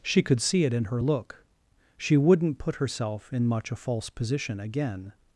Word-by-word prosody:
She 185 - +4
could 135 -8 +2
see 180 +8 +3
it 135 -5 +1
in 120 -1 0
her 120 +4 -3
look. 130 -3 -2 0.5
She 150 - +3
wouldn't 165 -1 +5
put 160 -2 -5
herself 115 -5 -5
in 120 -2 +1
much 115 0 -2
a - - -3
false 115 0 -5
position 120 -3 -4
again. 105 -3 -6
125 Hz, 190 wpm, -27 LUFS, 110-145 Hz, 0.5 s, wouldn't